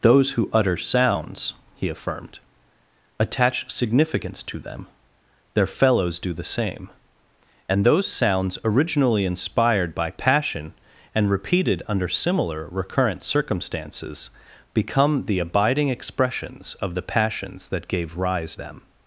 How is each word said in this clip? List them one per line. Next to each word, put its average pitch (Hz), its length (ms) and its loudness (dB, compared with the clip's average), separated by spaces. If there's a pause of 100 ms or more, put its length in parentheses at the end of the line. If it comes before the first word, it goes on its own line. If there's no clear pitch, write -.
"Those 135 300 6
who 104 200 0
utter 95 260 2
sounds," 113 760 0 (220)
he 95 120 -4
affirmed, 80 520 -8 (800)
"attach - 500 0
significance 120 720 0
to - 160 -8
them; - 300 -10 (680)
their 98 140 4
fellows 101 500 2
do 90 160 -4
the 82 100 -6
same, - 460 -4 (800)
and 98 160 4
those 156 220 4
sounds 95 560 0
originally 117 600 2
inspired 92 680 0
by 82 160 -4
passion 104 640 -2 (400)
and 104 160 2
repeated 101 580 0
under 95 200 0
similar 85 600 -2
recurrent 95 540 -2
circumstances, - 1080 -4 (420)
become 135 520 0
the 98 120 0
abiding 110 520 0
expressions - 920 -4
of 90 140 -4
the - 80 -2
passions - 640 -2
that 90 200 -4
gave 85 300 -4
rise 90 380 -2
them." - 280 -10 (240)